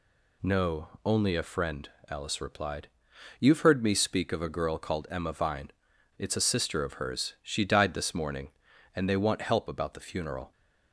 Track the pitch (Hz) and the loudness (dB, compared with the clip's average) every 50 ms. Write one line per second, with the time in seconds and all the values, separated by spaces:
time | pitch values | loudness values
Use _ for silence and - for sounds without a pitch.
0 | _ _ _ _ _ _ _ _ - 92 98 95 92 85 80 78 82 - - - | _ _ _ _ _ _ _ _ -2 0 2 2 2 0 -2 -4 -8 -12 -20 -4
1 | _ 104 110 110 104 98 87 82 85 - - 92 87 80 76 71 71 - - _ | _ 2 2 4 4 2 2 0 -2 -2 -2 -2 -2 -2 -2 -6 -10 -14 -18 _
2 | - - 76 73 71 76 - - - 71 _ - 76 73 73 73 - - _ _ | -12 -8 -8 -8 -6 -6 -6 -6 -6 -10 _ -8 -6 -6 -6 -8 -12 -16 _ _
3 | _ _ _ - - - - _ 113 131 160 - - 165 151 127 113 107 101 - | _ _ _ -20 -20 -20 -6 _ 6 6 6 8 8 6 6 6 4 2 4 2
4 | - - - 95 85 - 92 80 85 80 76 87 82 80 80 80 - - 80 78 | 2 2 0 -2 0 0 -2 -4 -4 -4 -2 0 0 0 0 -2 -2 -2 -2 -2
5 | 76 - - 90 85 82 80 - 85 78 73 67 76 - _ _ _ _ _ _ | -2 -4 -4 -4 -4 -4 -2 -2 -2 -2 -2 -4 -8 -12 _ _ _ _ _ _
6 | _ _ _ - 98 95 - 101 - - - 123 - - - 80 71 69 - - | _ _ _ -8 -6 -4 -2 0 0 2 2 0 -2 -2 -2 -2 -2 -2 -4 -6
7 | 67 64 64 - - - - _ _ - - - 104 92 110 101 101 95 73 - | -6 -6 -4 -4 -6 -6 -8 _ _ -6 -2 -2 2 4 6 6 6 4 2 -2
8 | - - - 87 78 73 69 67 69 - _ _ _ _ - - - _ _ 92 | -4 -4 -2 -4 -4 -4 -4 -6 -8 -10 _ _ _ _ -20 -20 -20 _ _ -2
9 | 95 95 98 95 101 107 107 - - - 120 107 - - 73 - 73 76 - - | 0 2 2 2 2 2 0 0 0 0 0 0 0 -4 -6 -6 -6 -6 -6 -12
10 | - - - 95 82 73 67 65 65 - _ _ _ _ _ _ _ _ | -16 -8 -6 -6 -4 -4 -6 -6 -8 -12 _ _ _ _ _ _ _ _